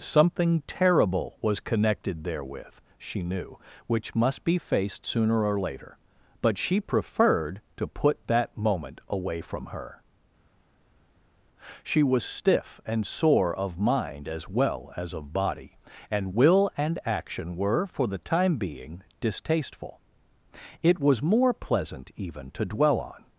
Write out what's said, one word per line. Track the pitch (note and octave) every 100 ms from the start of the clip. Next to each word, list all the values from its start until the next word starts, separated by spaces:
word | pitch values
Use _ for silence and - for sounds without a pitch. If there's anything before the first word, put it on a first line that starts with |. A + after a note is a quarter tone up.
Something | - D3 E3+ - E3+ E3
terrible | - - F3+ F3 G2+ F2 C#2+ -
was | A2 G#2
connected | - G#2+ G#2+ G#2 - E2
therewith, | D#2+ D#2 C2+ C2+ - - _ _
she | - G#2
knew, | F2 F#2 - - - -
which | - A2+ -
must | A#2 A#2+ -
be | - F3+
faced | - A2 G2+ -
sooner | - A2+ A2 A2+
or | G#2 G2+
later; | F2+ C#2 - - _ _ _ _
but | A#2 G2+
she | - G3
preferred | - A2+ - - A3 F#2+ D#2 G2+ _ -
to |
put | G#2 - C#3+ -
that | - A#2 A#2 -
moment | G#2+ F#2 C2+ C2+ _
away | G2 F2+ E2+
from | - D#2+ C2
her. | E2 A#1+ - _ _ _ _ _ _ _ _ _ _ _ _ _ _ _ _ - -
She | - D#3+
was | C#3 B2+
stiff | - - - F3+ - -
and | - A2+ G#2
sore | - D#3+ A#2+ F2+ E2+
of | G2 E2+
mind | G#2+ C3 D#2 C#2+ D2
as | D#2+ -
well | G#2 C3 C2+ -
as | - F2
of | E2+ D2
body, | F2 F#2+ D2 - _ - - -
and | G#2 F#2+
will | G2 D3 F#3+ G3+ -
and | D#3 E3+
action | - F#2+ - - E2+
were | E2+ G2 B2 F#3+
for | - A#2+
the | F#2+
time | - E3 F#3 C#3+
being | F2 C2+ C2 F2 - _
distasteful. | A2+ - - D#3+ - - - - _ _ _ _ _ - - -
It | E3 F3+
was | C#3+ A#2+
more | D3 A3+ B3+
pleasant, | A#3 - G#2+ D#2+ C#2+ - -
even, | F2+ D2 C2+
to | -
dwell | G2+ G#2+ D3+ A2
on | B1 - _